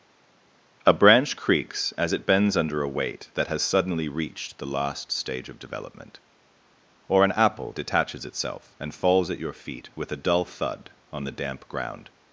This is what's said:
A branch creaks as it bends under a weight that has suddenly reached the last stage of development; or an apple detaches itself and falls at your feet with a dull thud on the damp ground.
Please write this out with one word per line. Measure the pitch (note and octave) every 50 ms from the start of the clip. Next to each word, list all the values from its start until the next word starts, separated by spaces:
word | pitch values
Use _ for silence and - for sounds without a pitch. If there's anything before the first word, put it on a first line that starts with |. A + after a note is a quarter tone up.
| _ _ _ _ _ _ _ _ _ _ _ _ _ _ _ _ _
A | F#2+ E2+
branch | E2+ G#2 G2+ A2 B2+ C#3+ C#3+ -
creaks | - - - F#2+ D2+ C2 - - - - -
as | - - E2+ E2+
it | F2+ - -
bends | - F#2+ G2 G2+ G2+ F#2+
under | F#2 D#2+ D#2 D2 D2+
a | C#2+ C#2+
weight | C2+ C#2 C2+ B1 - - - _ _
that | D2+ D2+
has | - D#2 D2
suddenly | - - - F#2+ F2 F#2 F2 E2 D#2+ D2+
reached | C#2 D#2+ D#2+ C#2+ - - - - -
the | - C#2+
last | C#2 C#2 C#2 C#2 C#2 C#2+ - - -
stage | - - - - C2 C2 -
of | - B1 A1
development; | B1 B1 - G#1 G1+ G1+ - - G1+ G1+ - - _ _ _ _ _ _ _ _ _ _ _ _ _ _ _ _ _
or | - F#2+ F#2+ G2
an | G2 G2
apple | G#2 A2 G#2 - - C2+ A1+
detaches | - D2+ D2 - - E2+ D2+ - - C2+ B1
itself | C2 - - - B1 G1+ - _ _ _ _
and | D2 D2+ -
falls | - - F2+ F#2 F#2+ F2+ E2+
at | E2+ A1+
your | D#2 D2+
feet | C#2+ - - - C2 C2 - - _
with | D#2 D2 - D#2
a | C#2+ C#2
dull | F2+ F2 F2 F2+
thud | - - - D#2 B1+ G1+ G#1 - - - _ _ _
on | - D2 C#2
the | C2+ B1+
damp | D2 C#2+ C#2 C2+ - -
ground. | _ - C2+ B1 A1+ G#1 G1+ G1+ - _ _ _ _